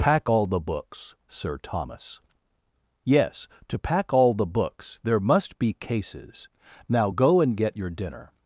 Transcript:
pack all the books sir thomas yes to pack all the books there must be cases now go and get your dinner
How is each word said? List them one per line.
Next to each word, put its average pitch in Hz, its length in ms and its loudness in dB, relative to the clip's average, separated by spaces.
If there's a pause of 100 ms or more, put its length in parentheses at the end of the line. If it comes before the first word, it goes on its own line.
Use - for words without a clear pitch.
pack 151 300 2
all 110 160 4
the 90 160 -2
books - 520 -10 (140)
sir 73 300 -8
thomas - 640 -10 (840)
yes 127 440 2 (200)
to 107 100 -6
pack 180 360 -2
all 127 180 6
the 104 140 0
books - 580 -6
there 113 160 2
must 143 380 0
be 113 160 0
cases - 720 -10 (400)
now 117 220 2
go 131 340 4
and 123 160 2
get 107 200 -2
your 92 120 -6
dinner 85 420 -10 (140)